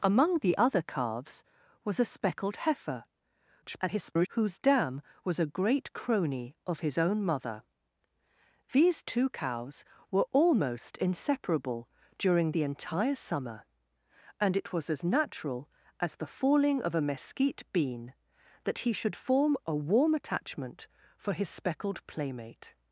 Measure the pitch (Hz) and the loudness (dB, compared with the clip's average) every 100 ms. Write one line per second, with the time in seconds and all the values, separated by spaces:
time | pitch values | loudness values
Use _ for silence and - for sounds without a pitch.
0 | 196 208 330 349 185 - 254 196 - - | 4 4 4 4 2 4 4 2 -2 -4
1 | 120 113 139 - _ _ _ _ 214 190 | -2 -4 -8 -18 _ _ _ _ -6 0
2 | 240 - 196 - 202 - - 294 - 123 | -2 0 -2 0 -4 0 -2 0 -4 -8
3 | - _ _ _ _ _ - - 180 202 | -10 _ _ _ _ _ -16 -6 -4 -4
4 | - - - - 214 - 277 277 143 135 | -2 0 0 0 -2 2 2 4 0 -4
5 | - _ 185 170 156 - 196 269 - - | -12 _ -4 -2 -2 0 0 0 -2 -8
6 | - 214 160 131 120 _ - 165 156 151 | 0 2 2 -2 -6 _ -6 -2 -2 2
7 | 170 214 196 139 123 107 _ _ _ _ | 2 2 0 -2 -2 -8 _ _ _ _
8 | _ _ _ _ _ _ _ 262 349 - | _ _ _ _ _ _ _ 4 4 4
9 | - 233 254 - 139 120 123 - - - | -2 0 0 0 -4 -2 -6 -10 -18 -20
10 | _ 190 202 277 349 247 135 120 - - | _ 0 4 4 6 4 2 -2 -8 -2
11 | 180 180 - 277 - 156 131 117 117 _ | 0 0 -2 -2 0 0 0 -6 -8 _
12 | _ - 190 175 165 160 143 139 - 165 | _ -2 2 4 4 2 0 -4 -4 -2
13 | 247 277 - 151 123 110 _ _ _ _ | 0 -2 -4 -4 -4 -10 _ _ _ _
14 | _ _ - _ 202 185 - 175 - 151 | _ _ -20 _ 0 0 -2 -4 -2 -2
15 | 170 254 294 - 151 123 143 _ _ _ | 0 0 0 -4 -6 -6 -8 _ _ _
16 | 170 - 202 - 269 294 285 277 170 165 | -6 -6 -12 -2 2 4 2 0 0 0
17 | 147 143 - - 277 - - 185 139 120 | 0 -4 -8 0 0 0 -4 -2 0 -4
18 | 120 - _ _ _ _ - - 247 208 | -10 -16 _ _ _ _ -6 -2 -2 -2
19 | 214 - - 262 302 285 - 151 147 220 | -4 -4 0 2 2 0 -2 -2 2 4
20 | 320 311 - - - - 127 - - _ | 4 0 -2 -6 -6 -8 -8 -10 -20 _
21 | _ _ - 160 196 - 185 160 202 196 | _ _ -4 -2 -4 -2 -4 -2 -4 -6
22 | - - 143 127 113 - - _ _ | -8 -6 -4 -6 -10 -14 -20 _ _